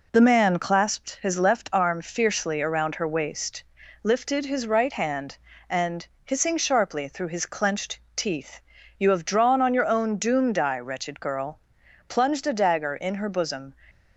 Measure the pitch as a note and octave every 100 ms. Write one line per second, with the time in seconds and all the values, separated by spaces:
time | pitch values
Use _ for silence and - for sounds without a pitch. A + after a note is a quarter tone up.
0 | _ A#3 A#3+ A#3+ G3+ F3 - G3 G#3 -
1 | - - G3+ F3+ F#3 A#3 - G3 F3 E3+
2 | - - A3 G3+ E3 D3+ D3+ D#3+ D#3 D#3
3 | E3 D#3+ D3+ D#3+ - - _ _ - -
4 | G#3 B3 - C#4+ C#4+ C#4 A3+ G#3+ C4 -
5 | D#3+ C#3 C#3 - - - _ F3+ F3 E3+
6 | - _ - C4+ E4 E4 - B3+ G3 D3+
7 | C#3 - F3+ E3+ - - G3+ G3+ - -
8 | _ - A3 D#3 - - _ - - _
9 | G3 F#3 D#3+ G3+ A#3+ C4 B3+ B3+ G3 A3+
10 | A3 G#3 A3 C4 C4 F3+ C#3+ C3 B2 C3
11 | - C#3 D3 C3+ C#3 D#3 _ _ _ _
12 | _ A#3 C4 D4 D4 G#3+ F#3+ E3 D3 C#3+
13 | F#3 G3 G#3 F3+ D#3+ C3+ C3+ - - _
14 | _